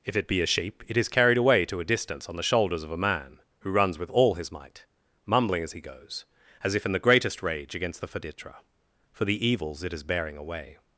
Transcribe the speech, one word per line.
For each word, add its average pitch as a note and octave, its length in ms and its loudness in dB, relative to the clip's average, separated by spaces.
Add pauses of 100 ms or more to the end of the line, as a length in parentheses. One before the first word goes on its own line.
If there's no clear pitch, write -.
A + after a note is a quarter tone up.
If F#2+ 120 -6
it G2+ 120 0
be F#2 140 2
a E2 40 2
sheep, - 420 -2
it A2+ 100 -2
is A#2 100 2
carried B2 300 4
away A#2+ 280 6
to F#2 140 -6
a E2+ 60 -4
distance F2 420 -4
on F2 80 -10
the E2+ 80 -4
shoulders F2+ 400 2
of D#2 80 -8
a E2 60 -4
man, E2+ 420 -2 (200)
who G2 120 -6
runs F#2+ 260 2
with E2+ 120 -8
all B2 260 4
his E2 160 -8
might, C#2+ 340 -16 (420)
mumbling G2+ 360 2
as D#2+ 100 -8
he D#2+ 80 -12
goes, - 440 -14 (380)
as G2+ 120 0
if G#2 100 -2
in G2 80 0
the F#2 60 0
greatest A#2+ 440 4
rage D#2 320 -6
against F2 260 -6
the - 60 -8
faditra, - 480 -12 (560)
for - 140 -4
the G#2 200 0
evils D#2+ 380 0
it F2 100 -6
is D2+ 100 -8
bearing D#2+ 340 -4
away. D2+ 420 -12 (180)